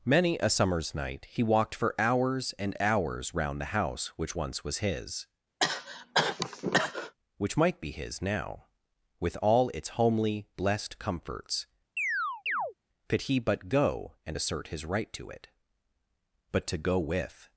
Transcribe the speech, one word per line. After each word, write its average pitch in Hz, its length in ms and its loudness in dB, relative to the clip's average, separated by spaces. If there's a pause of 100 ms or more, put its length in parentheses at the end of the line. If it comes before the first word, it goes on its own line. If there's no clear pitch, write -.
Many 170 340 4
a 110 100 2
summer's 90 460 2
night 69 340 -4
he - 140 0
walked 110 320 4
for - 240 0
hours 127 540 2
and 101 260 -4
hours 85 560 2
round 71 260 0
the 71 140 -6
house 78 400 0
which 82 200 -4
once 73 300 -4
was 73 140 -4
his, 73 500 -4 (2000)
which - 200 0
might 170 240 4
be 76 100 -6
his 65 300 -8
now, 85 420 -2 (560)
with 85 220 0
all 117 320 6
its - 160 -8
homely, 110 680 2
blessed 98 420 -2
comforts, - 720 -6 (1400)
could 113 140 0
he 135 180 0
but 101 280 -2
go 90 460 0 (100)
and 78 140 -6
assert - 320 -4
his 78 160 -8
right 95 300 -2
to - 160 -12
it. - 180 -14 (1040)
But 95 140 0
to 90 120 -2
go 90 200 2
with 82 480 -2 (100)